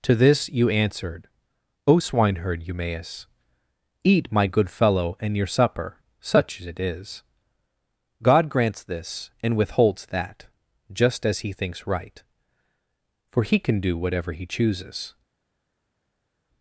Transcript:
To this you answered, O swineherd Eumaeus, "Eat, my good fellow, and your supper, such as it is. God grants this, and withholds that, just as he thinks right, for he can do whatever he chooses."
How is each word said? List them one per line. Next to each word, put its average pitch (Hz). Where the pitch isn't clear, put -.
To 127
this 135
you 120
answered, 98
O 160
swineherd 95
Eumaeus, 85
"Eat, 180
my 104
good 98
fellow, 92
and 104
your 101
supper, -
such -
as 90
it 85
is. 92
God 143
grants 117
this, -
and 117
withholds 104
that, 87
just 120
as 104
he 101
thinks 95
right, -
for 120
he 202
can 110
do 90
whatever 87
he 85
chooses." 92